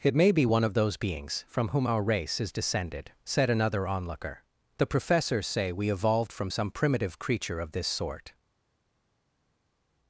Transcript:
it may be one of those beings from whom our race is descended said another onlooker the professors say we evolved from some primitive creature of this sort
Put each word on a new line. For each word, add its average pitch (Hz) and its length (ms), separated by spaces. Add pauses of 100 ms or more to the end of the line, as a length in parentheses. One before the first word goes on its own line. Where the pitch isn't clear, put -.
it 131 120
may 180 160
be 156 160
one 113 180
of 107 80
those 107 240
beings 76 540
from 113 200
whom 135 160
our 113 180
race 98 360
is 104 140
descended 85 580 (140)
said 131 260
another 110 340
onlooker 87 600 (320)
the 143 100
professors 139 640
say 95 240
we 104 180
evolved 110 400
from 95 220
some 104 200
primitive 113 460
creature 101 420
of 82 120
this 90 160
sort - 480 (1700)